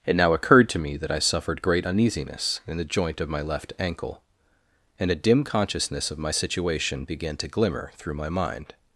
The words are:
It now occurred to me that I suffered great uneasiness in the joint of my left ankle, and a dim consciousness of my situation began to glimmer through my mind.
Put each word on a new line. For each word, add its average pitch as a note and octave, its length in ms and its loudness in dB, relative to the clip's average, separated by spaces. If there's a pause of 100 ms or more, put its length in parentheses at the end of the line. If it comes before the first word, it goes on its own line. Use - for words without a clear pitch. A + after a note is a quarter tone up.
It G#2+ 100 0
now F2 180 4
occurred A#2+ 360 8
to - 100 -2
me C#2+ 180 -4
that D2+ 140 -6
I D2+ 80 0
suffered - 420 -2
great F2 260 2
uneasiness F2+ 800 0
in E2 100 -6
the E2+ 80 -4
joint E2 360 -2
of D#2 80 -4
my D2+ 120 -4
left D2+ 380 -6
ankle, E2+ 420 -6 (800)
and F2+ 120 0
a E2+ 40 4
dim A#2 280 4
consciousness - 680 -2
of D2+ 80 -8
my D#2 120 -2
situation D#2 760 -2
began D#2 340 -6
to D#2+ 100 -8
glimmer G2+ 480 -2
through - 180 -8
my D2+ 140 -6
mind. E2 460 -4 (200)